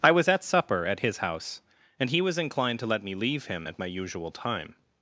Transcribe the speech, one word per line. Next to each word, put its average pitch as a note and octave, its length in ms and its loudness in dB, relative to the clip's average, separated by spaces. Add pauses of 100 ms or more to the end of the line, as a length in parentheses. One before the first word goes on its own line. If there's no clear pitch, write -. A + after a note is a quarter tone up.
I D3+ 80 10
was E3+ 160 6
at F#3 160 4
supper G2+ 420 2
at G2 160 0
his A#2 180 0
house, - 440 -6 (380)
and B2+ 100 0
he E3+ 120 0
was F3+ 160 0
inclined B2 420 -2
to B2 60 -4
let A2 180 0
me F#2+ 120 -6
leave C3 300 -4
him E2 220 -6
at E2 140 -10
my F#2 80 -4
usual F2+ 420 -6
time. F#2+ 460 -6 (260)